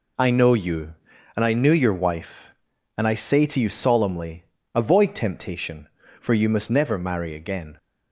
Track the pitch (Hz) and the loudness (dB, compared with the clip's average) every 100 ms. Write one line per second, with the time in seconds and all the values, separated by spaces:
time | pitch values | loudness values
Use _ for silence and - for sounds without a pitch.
0 | _ - 127 123 123 120 87 80 78 80 | _ -2 2 4 4 4 0 -4 -6 -16
1 | _ - _ - 113 113 139 165 120 92 | _ -20 _ -2 0 2 2 4 2 2
2 | 90 85 - - - _ _ _ _ - | -2 -2 -8 -18 -20 _ _ _ _ -4
3 | 110 110 - 143 147 139 110 - 131 120 | -2 0 2 2 2 0 0 2 2 2
4 | 101 87 82 80 _ _ _ 120 110 190 | 0 -4 -8 -12 _ _ _ -4 2 2
5 | 208 - 107 82 - 87 - 78 73 _ | 2 0 -4 -4 -10 -8 -10 -12 -18 _
6 | - - - 113 110 110 - 127 147 98 | -20 -10 0 2 2 0 0 0 0 -2
7 | 90 87 85 78 80 95 78 78 _ _ | -4 -4 -6 -8 -8 -8 -8 -18 _ _
8 | _ | _